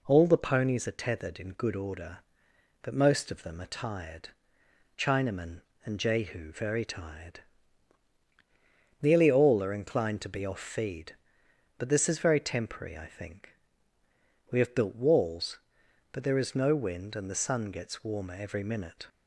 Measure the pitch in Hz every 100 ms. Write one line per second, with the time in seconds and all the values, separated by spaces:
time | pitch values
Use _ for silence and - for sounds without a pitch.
0 | - 143 170 170 - 131 131 123 - -
1 | - 113 87 90 95 90 117 98 98 90
2 | 85 87 _ _ _ _ _ _ - 131
3 | 139 139 - - 87 82 90 - 120 98
4 | 80 80 - _ _ _ _ _ _ -
5 | - 135 131 95 85 82 _ _ - 104
6 | 113 113 101 92 78 - 107 113 113 -
7 | 82 76 82 - _ _ _ _ _ _
8 | _ _ _ _ _ _ _ _ _ _
9 | 143 170 160 131 147 107 95 104 95 123
10 | 110 107 101 98 98 95 - - 107 82
11 | 78 - _ _ _ _ _ _ 127 147
12 | - 160 170 151 - 123 110 - 85 80
13 | 78 - 85 87 - _ _ _ _ _
14 | _ _ _ _ _ 123 120 - 101 110
15 | 131 160 85 82 - - _ _ _ _
16 | _ 135 135 135 123 135 135 151 107 87
17 | 101 107 95 95 - 127 104 92 87 -
18 | 110 104 92 90 104 104 101 113 82 -
19 | - _